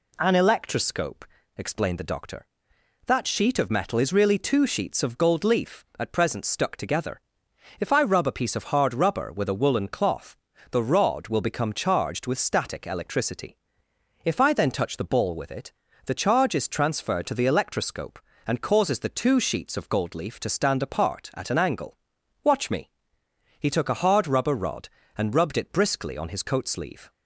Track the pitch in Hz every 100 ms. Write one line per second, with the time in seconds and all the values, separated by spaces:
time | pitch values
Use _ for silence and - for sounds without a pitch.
0 | _ - 175 185 190 220 - 127 - -
1 | 76 - - _ _ - 95 - 98 87
2 | 82 69 - - _ _ _ _ _ _
3 | - 254 - - 214 - 98 107 - 117
4 | 127 190 208 202 - 285 277 - 92 -
5 | 127 117 170 165 208 220 - - _ -
6 | 117 - 170 101 - - 127 - 101 135
7 | - - _ _ _ _ - - 196 285
8 | 262 185 135 - 120 - - 143 135 120
9 | 185 196 57 87 101 98 139 120 98 -
10 | 202 - - - _ _ - 123 113 180
11 | 151 73 90 110 87 - 110 - - 175
12 | 78 85 - 127 - 185 - - - 92
13 | 82 135 - - - _ _ _ _ _
14 | _ _ 170 156 269 254 147 - 117 -
15 | 95 131 95 82 71 71 - _ _ _
16 | - 131 196 247 262 147 - - 151 151
17 | - 90 85 113 123 165 - - - -
18 | 71 - _ _ - 120 - 214 175 120
19 | 160 - 247 262 - 95 - - - 104
20 | 87 85 95 - 107 - 139 135 135 -
21 | 180 67 - - 92 139 180 113 76 _
22 | _ _ _ _ 294 285 - 87 - _
23 | _ _ _ _ _ _ 147 165 143 123
24 | 180 208 170 131 139 127 90 - - _
25 | _ - 107 127 170 123 - 175 202 -
26 | 76 65 82 98 - 135 - - 71 -
27 | - _